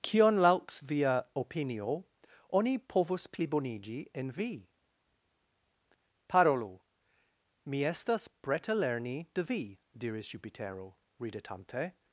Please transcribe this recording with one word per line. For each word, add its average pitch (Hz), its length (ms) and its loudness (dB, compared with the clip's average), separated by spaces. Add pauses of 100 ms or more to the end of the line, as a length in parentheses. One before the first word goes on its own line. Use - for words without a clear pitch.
Kion 214 380 6
laux 180 380 6
via 135 460 2 (100)
opinio 131 680 -4 (460)
oni 233 280 2
povus 180 480 0
plibonigi 135 880 -4
en 131 160 -6
vi? 165 340 -8 (1600)
Parolu, 131 520 4 (880)
mi 139 160 -2
estas 175 440 -2
preta - 460 -4
lerni 131 600 -2
de 180 80 0
vi 151 380 -6 (180)
diris 110 320 -6
Jupitero 95 640 -10 (260)
ridetante. 107 760 -8 (180)